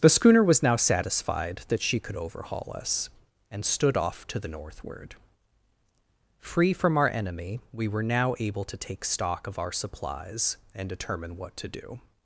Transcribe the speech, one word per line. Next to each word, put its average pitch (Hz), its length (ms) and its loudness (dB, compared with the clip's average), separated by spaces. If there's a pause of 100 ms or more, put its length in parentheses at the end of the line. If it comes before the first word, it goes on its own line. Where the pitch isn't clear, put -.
The 160 80 12
schooner 226 340 8
was 170 200 6
now 120 140 6
satisfied 90 880 0
that 113 140 0
she - 180 0
could - 160 -8
overhaul - 600 -8
us, - 340 -4 (420)
and 104 120 -6
stood - 320 2
off 87 320 -2
to - 120 -6
the 92 80 -8
northward. - 680 -12 (1200)
Free 180 340 2
from 165 240 2
our 143 100 4
enemy, 92 520 -4 (120)
we 113 160 -2
were 107 140 -2
now 120 380 2
able 101 240 -2
to - 140 -8
take - 280 -10
stock - 400 -4
of 98 140 -8
our 87 120 -4
supplies - 840 -6 (160)
and 98 160 -6
determine 87 480 -6
what - 200 -12
to - 100 -10
do. - 320 -12 (260)